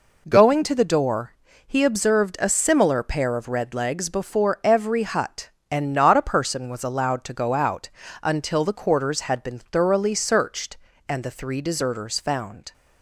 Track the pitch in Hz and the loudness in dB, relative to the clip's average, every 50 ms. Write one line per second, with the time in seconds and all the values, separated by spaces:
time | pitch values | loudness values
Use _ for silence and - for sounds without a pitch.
0 | _ _ _ _ _ 156 - 196 214 233 277 311 302 - 285 247 226 165 175 151 | _ _ _ _ _ 4 6 8 8 8 6 2 0 0 0 0 2 2 2 2
1 | 139 127 113 110 120 - _ _ _ _ - - _ - - 269 277 285 220 202 | 2 0 -2 -2 -4 -8 _ _ _ _ -20 -20 _ -2 0 2 2 2 2 2
2 | - 220 220 214 208 190 180 - - 196 - - - - 320 294 214 156 139 123 | 2 2 4 4 2 0 -2 -4 -2 -2 0 0 2 2 4 4 4 4 4 0
3 | 120 - - 151 135 123 120 120 113 123 123 123 120 123 123 123 120 123 143 180 | -2 -2 -2 -2 0 0 -2 -4 -4 -4 -4 -4 -4 -4 -4 -4 -4 -4 -4 -4
4 | 185 170 - 196 190 - - 214 208 202 185 - - - 226 226 208 220 226 233 | -8 -6 -6 -6 -6 -2 -2 0 0 0 0 0 4 4 4 4 2 -2 -2 -2
5 | 214 - - 170 120 - _ - - - _ _ _ _ 147 147 143 139 139 135 | -2 -2 -2 -4 -4 -4 _ -14 -18 -18 _ _ _ _ -4 -4 -2 -2 2 4
6 | 139 156 202 285 294 - - 165 131 - - 131 127 123 123 120 - 127 127 135 | 6 6 6 6 2 0 -2 -2 -2 -2 -6 -8 -8 -10 -10 -8 -6 -4 -2 -2
7 | 131 127 127 123 _ - 123 - 123 117 127 143 147 120 95 - - - - - | 0 0 -2 -2 _ -12 -6 -4 -2 0 0 0 0 0 -2 -4 -12 -18 -20 -20
8 | - - - - - 156 156 151 147 - 165 156 156 185 208 - - 190 160 139 | -20 -18 -18 -6 -4 -2 -2 -2 -4 0 0 0 0 0 -4 -4 0 0 0 2
9 | 135 135 151 - - - 131 120 - 127 123 117 - _ - 170 175 185 196 196 | 0 -2 -4 -4 -4 -4 -4 -4 -4 -12 -12 -12 -14 _ 0 0 2 2 2 2
10 | 202 214 214 - - - 233 208 135 - - - - - - - - _ _ _ | 0 -2 -2 -2 -2 2 2 2 2 0 -6 -10 -10 -10 -14 -20 -20 _ _ _
11 | _ - 147 131 123 123 - - 143 131 131 139 143 165 165 143 139 127 117 107 | _ -6 -6 -4 -6 -8 -10 -8 -8 -6 -6 -4 -4 -4 -4 -2 -2 -2 -2 -4
12 | 107 113 - - - 147 143 127 110 98 104 104 - - _ _ _ _ _ _ | -6 -6 -6 -4 -2 -2 -2 -2 -4 -8 -14 -18 -20 -20 _ _ _ _ _ _